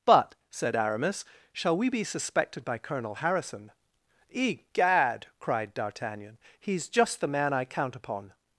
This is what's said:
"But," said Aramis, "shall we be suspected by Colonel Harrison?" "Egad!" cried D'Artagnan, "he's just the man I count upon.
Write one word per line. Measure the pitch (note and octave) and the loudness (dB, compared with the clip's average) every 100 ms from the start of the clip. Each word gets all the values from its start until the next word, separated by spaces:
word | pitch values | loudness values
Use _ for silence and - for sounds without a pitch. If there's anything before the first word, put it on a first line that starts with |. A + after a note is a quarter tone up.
"But," | - F3+ - _ _ | 8 8 6 _ _
said | - B2+ | -4 -2
Aramis, | A2+ G#2+ A2 D#3+ G3 - - _ | 0 0 0 -2 -4 -14 -20 _
"shall | - - E3+ | -4 0 2
we | B3+ | 0
be | A#3 | -2
suspected | G3+ D#3+ - F3+ - - | -4 -6 -2 -2 -2 -8
by | B2+ A#2 | -6 -8
Colonel | - C#3 A2 | -6 -6 -6
Harrison?" | G#2 D#3+ F#3 - G#2+ G#2+ _ _ _ _ _ _ | -4 -2 -2 -4 -14 -16 _ _ _ _ _ _
"Egad!" | B3 B3+ C#3+ _ - F3+ F3+ C3 A2 - _ | -4 -2 -4 _ 0 4 4 4 0 -12 _
cried | - A#2+ G#2+ | -2 -2 -2
D'Artagnan, | B2+ G#2 - A2+ G#2+ G#2 A2+ - _ | -4 -6 -6 -8 -8 -14 -20 -20 _
"he's | - F#3 - | -4 -4 0
just | A#3+ A3+ - | 2 2 0
the | D#3 | -2
man | C#3+ C#3+ | 0 0
I | C3+ C3 | 0 -2
count | - C3+ B2 | -4 -4 -6
upon. | - G2+ G2 _ _ | -8 -8 -8 _ _